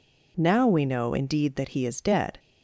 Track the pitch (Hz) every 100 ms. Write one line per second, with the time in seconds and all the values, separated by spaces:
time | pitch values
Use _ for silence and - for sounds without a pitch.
0 | _ _ _ 185 165 220 254 165 139 127
1 | 120 135 135 151 147 131 135 143 123 -
2 | - 196 - - _ _